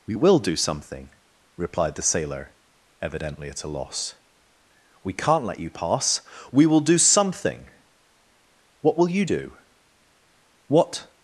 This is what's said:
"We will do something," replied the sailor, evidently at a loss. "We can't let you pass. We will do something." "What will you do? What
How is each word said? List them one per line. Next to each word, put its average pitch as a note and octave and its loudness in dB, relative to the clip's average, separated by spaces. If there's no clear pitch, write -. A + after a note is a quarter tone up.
"We G#2 -4
will D#3 6
do F#2 -2
something," D2 -6
replied E2 -4
the - -4
sailor, C#2+ -4
evidently D2+ -8
at - -12
a D2+ -10
loss. - -10
"We F#2+ -8
can't D3+ 0
let F#2 -8
you D#2+ -8
pass. G2+ -2
We D3 6
will D#3 4
do D#3+ 4
something." E3+ 0
"What D#3 2
will F3 4
you F#3+ 0
do? D2 -4
What - 2